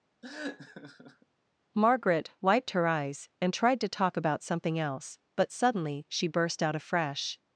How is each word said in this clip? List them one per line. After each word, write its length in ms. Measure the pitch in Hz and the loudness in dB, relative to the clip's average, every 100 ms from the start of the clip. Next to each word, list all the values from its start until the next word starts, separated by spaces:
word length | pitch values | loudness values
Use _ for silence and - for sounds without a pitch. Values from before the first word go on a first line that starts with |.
| _ _ 254 294 294 - - - 294 - - _ _ _ _ _ _ | _ _ -16 -10 -10 -10 -18 -18 -20 -20 -20 _ _ _ _ _ _
Margaret 560 | 214 220 254 196 165 - _ | 2 4 4 4 2 0 _
wiped 320 | 185 226 - | 2 2 2
her 140 | 185 170 | 0 2
eyes, 440 | 160 143 147 - _ | 0 -2 -8 -16 _
and 140 | 185 | -2
tried 260 | - 233 262 | 2 2 2
to 100 | 202 | -2
talk 280 | - 185 170 | 0 0 2
about 260 | 160 147 | 0 -2
something 380 | - 170 170 160 | -2 -2 -2 -2
else, 400 | 151 135 - - _ | -2 -4 -10 -18 _
but 160 | - 190 | -2 -2
suddenly 540 | - 247 220 156 143 - | 2 0 2 -4 -6 -6
she 220 | - 175 | -4 0
burst 340 | 170 165 - | 0 0 0
out 140 | 160 156 | -2 -2
afresh. 640 | - 175 151 139 - - _ | -2 -2 0 -4 -8 -10 _